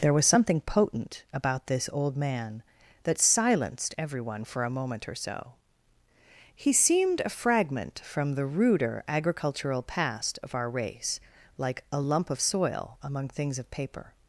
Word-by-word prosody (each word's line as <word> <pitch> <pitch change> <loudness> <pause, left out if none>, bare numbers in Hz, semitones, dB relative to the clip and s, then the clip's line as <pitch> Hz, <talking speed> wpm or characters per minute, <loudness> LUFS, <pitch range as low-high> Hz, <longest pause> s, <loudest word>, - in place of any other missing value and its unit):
There 145 0 +5
was 150 0 +5
something 200 -9 +6
potent 185 - 0
about 130 -1 -2
this 130 -2 0
old 145 -1 -2
man 115 -6 -4 0.4
that 165 -2 0
silenced 225 - +5
everyone 120 -8 -6
for 125 0 -4
a 120 - -2
moment 125 -3 -6
or - - -8
so. - - -8 1.0
He 285 - +1
seemed 355 +6 +6
a - - -2
fragment 205 - 0
from 145 -1 -3
the 140 0 -2
ruder 170 - +2
agricultural 150 -4 -1
past - - -2
of - - -10
our 120 -1 -3
race, 120 -3 -3 0.4
like 130 -1 -4
a 145 0 -1
lump 150 +4 0
of 135 -2 -4
soil 180 0 0
among 135 -1 -5
things 140 0 -4
of 125 -1 -10
paper. 140 -2 -9
140 Hz, 155 wpm, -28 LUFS, 130-165 Hz, 1.0 s, something